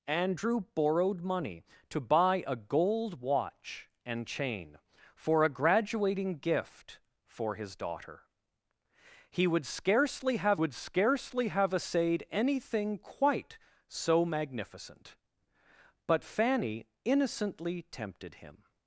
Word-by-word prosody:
Andrew 185 +9 +1
borrowed 175 +2 +1
money 170 - -4 0.3
to - - -2
buy 175 - +4
a 135 - -1
gold 175 - 0
watch 140 +3 -3 0.2
and 115 -1 -5
chain 100 - -5 0.4
for 155 0 +3
a 160 - +6
graduating 195 - +2
gift 165 +3 -3 0.3
for - - -5
his - - -9
daughter. - - -9 1.1
He 180 0 +2
would 170 -4 +1
scarcely 250 - +2
have 205 -5 +3
would 160 -6 -1
scarcely 245 - +1
have 195 -1 +2
essayed 170 -2 +1
anything 220 -4 0
quite 290 - 0 0.3
so 165 0 +2
magnificent, 150 - -6 0.9
but 165 -1 +3
Fanny 215 - 0 0.2
innocently 210 -10 0
tempted 110 - -11
him. - - -20
175 Hz, 110 wpm, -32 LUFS, 150-210 Hz, 1.1 s, a